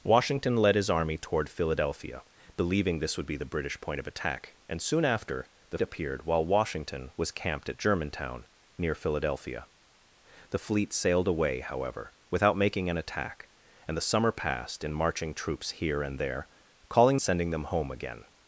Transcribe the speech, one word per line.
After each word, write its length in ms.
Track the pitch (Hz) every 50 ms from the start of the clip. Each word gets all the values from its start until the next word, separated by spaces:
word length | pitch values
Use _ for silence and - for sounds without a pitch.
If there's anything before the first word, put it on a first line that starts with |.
| -
Washington 540 | 101 110 120 - - 139 139 - 131 120
led 160 | 117 104 101 98
his 160 | 104 98 101
army 280 | 90 82 82 80 80
toward 300 | 78 - - - 78 76
Philadelphia, 760 | 69 - - 85 80 80 78 76 71 67 - - - 62 62 - - - - - - -
believing 420 | - 92 87 95 101 95 92 82 78
this 180 | 73 - -
would 100 | - 76
be 100 | 71 76
the 80 | 67 73
British 340 | 65 - 78 69 71 - -
point 200 | - - 73 69
of 80 | -
attack, 480 | 73 - - - 78 67 - - - - - -
and 140 | - 82 85
soon 240 | - - 156 165 165
after, 400 | 135 117 110 - - 67 65 - - _ _ - _
the 80 | - 82
appeared 460 | - - - - 80 69 67 65 67
while 180 | 82 82 82 80
Washington 680 | 85 98 104 110 - - 80 76 - - 67 65 67 -
was 140 | - 82 -
camped 380 | - - - 92 78 71 - -
at 100 | 62 -
Germantown, 680 | - 104 104 87 78 73 - - 69 64 62 62 - _ _ _ _ _ _
near 180 | - 90 82 76
Philadelphia. 720 | - - 80 76 73 76 76 69 - - 65 62 58 - - _ _ _ _ _ _ _ _ _ _ _ - - - - -
The 80 | - 80
fleet 340 | - - 107 104 104 -
sailed 360 | - - - 92 87 90 90 95
away, 320 | 87 80 80 71 64 62
however, 520 | 62 - 67 65 65 64 60 58 57 - - _ _ _
without 260 | - 90 104 104 85
making 320 | 95 101 104 - 104 92 90
an 80 | 85
attack 500 | 82 - - - - 67 - - _ - - _ - _ - - - -
and 100 | - -
the 100 | 80 -
summer 240 | - - 107 113 117
passed 540 | - - - 90 65 60 60 - - - -
in 80 | 76
marching 420 | 76 76 80 85 - - 82 78 73
troops 360 | - - - 76 - - -
here 300 | - - 87 78 71 73
and 160 | 71 69 69 67
there 280 | 73 67 64 69 82 - - - - _ _ _ - _
calling 300 | - 117 120 131 139 135
sending 300 | - - 92 87 85 85
them 140 | 82 80 76
home 260 | - 92 85 73 67
again. 340 | 64 62 71 64 58 55 - - _ _ _